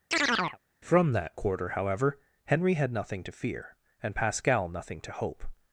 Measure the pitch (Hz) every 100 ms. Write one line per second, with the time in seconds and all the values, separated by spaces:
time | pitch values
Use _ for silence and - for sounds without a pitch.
0 | _ 330 277 226 170 - _ _ - 175
1 | 170 110 82 - 101 92 87 92 98 98
2 | 135 - _ _ - 156 185 165 135 117
3 | 92 98 87 - 123 62 - _ _ _
4 | 107 - 110 - - 123 87 85 - 80
5 | - - 104 - - - _